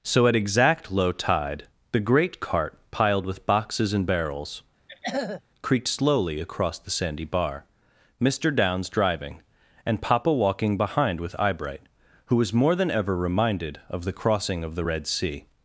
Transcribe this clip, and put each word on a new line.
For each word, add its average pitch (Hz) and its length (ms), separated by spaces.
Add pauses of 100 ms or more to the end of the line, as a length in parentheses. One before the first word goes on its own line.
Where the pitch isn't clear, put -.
So, 120 220
at 120 100
exact 113 560
low 92 200
tide, 73 560 (240)
the 120 80
great 135 400
cart, - 400 (100)
piled 101 340
with 92 220
boxes 104 480
and 98 140
barrels, 78 580 (1000)
creaked - 240
slowly 107 520
across 82 380
the - 140
sandy 80 320
bar, 78 420 (540)
Mister 135 320
Downs 92 360
driving, 78 540 (440)
and 110 160
papa 123 300
walking 104 460
behind 101 420
with 85 200
Eyebright, 80 420 (440)
who 123 100
was 110 180
more 143 220
than 180 160
ever 98 240
reminded 90 640 (100)
of 87 140
the 92 100
crossing 98 500
of 80 120
the 85 100
Red 80 220
Sea. 73 400 (180)